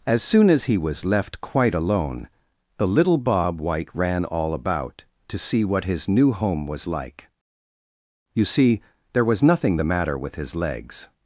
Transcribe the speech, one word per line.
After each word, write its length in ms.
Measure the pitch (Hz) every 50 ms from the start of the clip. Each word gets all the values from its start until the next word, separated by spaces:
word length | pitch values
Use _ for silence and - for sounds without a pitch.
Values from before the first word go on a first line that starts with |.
| _
As 160 | 139 139 120 -
soon 260 | - - 214 214 196
as 140 | 165 135 -
he 160 | - 113 92
was 260 | 78 80 73 - -
left 360 | 92 104 104 95 - - -
quite 340 | - - - 135 123 117 87
alone 520 | 82 80 90 104 95 78 69 62 62 60 - _ _ _ _ _ _ _ _ _
the 100 | - 107
little 320 | 92 98 139 175 185 170 147
Bob 420 | 120 127 110 92 85 87 85 80
White 280 | 76 85 80 80 80 - -
ran 320 | 78 90 90 90 90 87
all 300 | - - 82 80 80 80
about 480 | 69 62 95 87 76 65 64 _ - - _ _ _ _
to 100 | - -
see 260 | 95 - - - 117 107
what 220 | 92 98 92 87
his 240 | 95 92 78 - -
new 220 | 98 120 143 139
home 340 | 113 92 110 101 87 78 73
was 220 | 71 76 69 -
like. 400 | 87 82 73 65 62 _ - - _ _ _ _ _ _ _ _ _ _ _ _ _ _ _ _ _ _ _ _ _ _
You 100 | 113 104
see, 380 | - - - 135 120 113 101 _ _ _ _ _ _ -
there 120 | 123 117
was 180 | 113 113 92 139
nothing 340 | 151 175 - - 117 87
the 60 | 80 78
matter 340 | 80 90 90 87 76 71
with 160 | 67 67 69 -
his 220 | - 73 65 -
legs. 540 | 82 85 78 67 57 57 64 - - - _ _ _ _